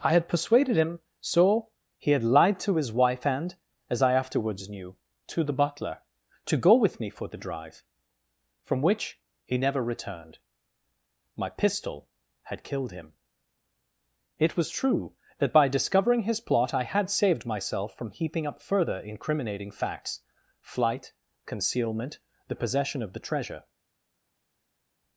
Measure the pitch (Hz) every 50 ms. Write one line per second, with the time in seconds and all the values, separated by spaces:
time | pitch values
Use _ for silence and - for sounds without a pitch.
0 | - 139 160 175 165 - - 165 - - 226 262 285 262 220 160 160 165 170 -
1 | _ _ _ _ - - - 170 180 190 208 233 226 _ _ _ _ _ _ _
2 | - 147 143 135 113 113 123 143 165 196 202 - - 208 185 160 147 117 107 120
3 | 127 123 127 - - 143 131 139 165 180 - _ _ _ _ _ _ _ 127 110
4 | 131 127 127 127 131 - - 127 107 110 101 95 98 101 104 98 92 90 - _
5 | _ _ _ _ _ - - 175 156 139 139 127 143 147 - - - 85 - -
6 | _ _ _ _ _ _ _ _ _ - 160 131 - 175 220 262 240 - - -
7 | 117 101 - - 107 95 - 98 101 95 85 80 82 82 - - _ _ _ _
8 | _ _ _ _ _ _ _ _ _ _ _ _ _ - - 131 135 170 214 -
9 | - - - _ _ _ _ _ _ - 127 127 131 139 131 139 120 120 117 -
10 | - 107 92 82 82 80 80 _ _ _ _ _ _ _ _ _ _ _ _ _
11 | _ _ _ _ _ _ _ - 98 92 - - - 202 - - - 92 76 71
12 | - _ _ _ _ _ _ _ _ - 101 - _ - 143 135 135 110 92 90
13 | 80 78 _ _ _ _ _ _ _ _ _ _ _ _ _ _ _ _ _ _
14 | _ _ _ _ _ _ _ _ 151 165 - 180 156 - - - - 269 240 110
15 | 90 85 _ _ _ _ _ _ 143 135 - 156 143 135 127 131 - - - 190
16 | 190 233 240 240 190 208 226 - _ - 143 117 123 131 - 131 123 - - 196
17 | 202 180 - - 208 196 165 120 - 120 110 101 - - - 101 98 110 - -
18 | 127 107 - - 165 156 - 170 151 147 - - - - 196 202 170 120 95 95
19 | 90 104 107 - - - 151 156 127 110 101 95 98 104 - - - 98 85 -
20 | _ - - - _ _ _ _ _ _ _ _ _ - - - 120 117 120 135
21 | - - _ _ _ _ _ _ _ - 120 107 - - - 123 117 113 110 110
22 | 117 143 - - _ _ _ _ _ _ 123 - 127 110 113 139 139 - - 139
23 | 113 92 95 113 - - 156 143 117 - 82 76 - _ _ _ _ _ _ _
24 | _ _ _ _ _ _ _ _ _ _ _ _ _ _ _ _ _ _ _ _
25 | _ _ _